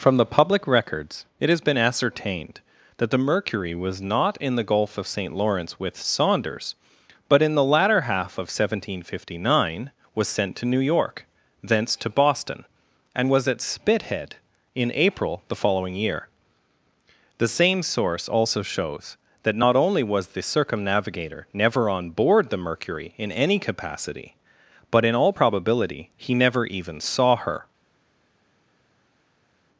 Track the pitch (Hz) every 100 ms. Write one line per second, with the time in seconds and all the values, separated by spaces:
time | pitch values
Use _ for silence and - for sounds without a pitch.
0 | 139 131 117 - 165 196 - 123 - 78
1 | 76 - - _ 143 165 - 135 117 -
2 | 120 - 104 90 73 - _ _ _ -
3 | 117 131 135 180 - 110 87 85 95 95
4 | 95 113 180 - 139 123 101 107 104 -
5 | 92 - 92 90 107 98 82 - 92 -
6 | - - 165 185 76 - - - _ _
7 | _ _ _ 143 151 151 135 151 196 208
8 | 123 95 90 - 90 - 104 107 101 92
9 | 85 90 - 85 101 151 87 82 131 _
10 | _ - 107 - 98 - 123 131 135 165
11 | - - - _ _ _ 107 110 117 -
12 | 110 139 143 139 - - - _ _ _
13 | _ - 131 135 131 117 - - - 220
14 | - 92 69 - _ _ _ 131 120 131
15 | 185 - 87 87 _ 104 107 95 92 92
16 | 107 76 - _ _ _ _ _ _ _
17 | _ _ _ - 113 - 180 185 165 -
18 | 95 85 - 113 110 107 98 - 82 73
19 | - - _ _ 113 107 120 127 175 196
20 | 110 101 92 98 - 151 143 107 98 101
21 | 98 87 80 71 - 101 110 131 110 95
22 | 87 82 131 214 135 95 87 82 - 80
23 | 78 - 104 90 151 202 - 95 82 76
24 | - - - _ _ _ _ _ _ 113
25 | 113 117 165 190 127 101 90 120 95 73
26 | 80 _ - 123 127 123 117 95 85 76
27 | - - 127 120 - 80 - _ _ _
28 | _ _ _ _ _ _ _ _ _ _
29 | _ _ _ _ _ _ _